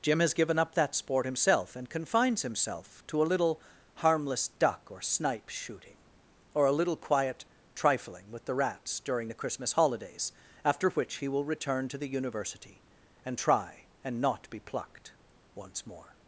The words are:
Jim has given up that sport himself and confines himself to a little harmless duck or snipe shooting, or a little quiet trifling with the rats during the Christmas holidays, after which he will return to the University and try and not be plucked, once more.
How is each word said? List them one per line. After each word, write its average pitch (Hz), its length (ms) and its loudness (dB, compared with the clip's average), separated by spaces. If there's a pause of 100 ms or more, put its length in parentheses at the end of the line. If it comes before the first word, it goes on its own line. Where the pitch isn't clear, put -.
Jim 156 180 2
has 165 140 2
given 160 240 2
up 160 180 0
that 151 200 2
sport 131 300 0
himself 131 500 2
and 127 140 -10
confines 226 520 0
himself 107 640 -6
to 151 140 0
a 160 100 4
little 170 300 2 (340)
harmless 151 520 2
duck - 420 0
or 95 120 -14
snipe 135 480 -2
shooting, - 480 -12 (560)
or 147 120 4
a 139 60 4
little 165 240 0
quiet 135 480 0 (300)
trifling 107 560 0
with 117 140 -12
the 135 100 -4
rats 127 460 -2
during 117 300 -2
the 113 60 -8
Christmas - 380 -6
holidays, 120 600 0 (320)
after 156 260 2
which - 260 -2
he 139 120 -4
will 139 160 0
return 139 440 -2
to 139 100 -8
the 139 100 -6
University 117 760 -6 (420)
and 127 140 -6
try 110 500 0 (180)
and 123 160 -4
not 123 300 0
be 107 100 -10
plucked, - 540 -10 (400)
once 92 320 -12
more. - 300 -16 (120)